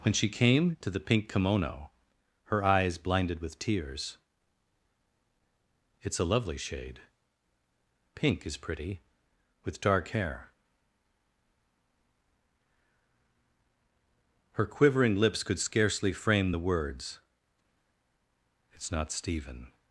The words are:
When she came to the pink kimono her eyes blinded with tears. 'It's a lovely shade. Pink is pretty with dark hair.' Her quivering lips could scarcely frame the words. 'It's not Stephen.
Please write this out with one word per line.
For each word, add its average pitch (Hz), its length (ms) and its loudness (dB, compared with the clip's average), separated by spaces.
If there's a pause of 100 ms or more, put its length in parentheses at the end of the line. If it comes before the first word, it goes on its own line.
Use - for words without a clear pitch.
When 107 120 2
she 104 160 0
came 147 520 2
to - 80 -6
the 92 100 -4
pink 107 320 0
kimono 92 600 0 (540)
her 104 180 0
eyes 92 340 4
blinded 90 420 0
with 80 200 -10
tears. 73 580 -4 (1800)
'It's - 180 -6
a 92 60 4
lovely 92 320 0
shade. 65 420 -10 (1120)
Pink - 320 0
is 76 120 -8
pretty 85 440 -8 (640)
with - 160 -8
dark 95 300 2
hair.' 87 420 -4 (4000)
Her 107 120 2
quivering 131 500 4
lips 104 280 2
could 92 180 -2
scarcely 104 520 0
frame 98 420 2
the 85 80 -2
words. 80 600 -4 (1500)
'It's - 200 -12
not 78 200 -2
Stephen. 67 640 -8 (180)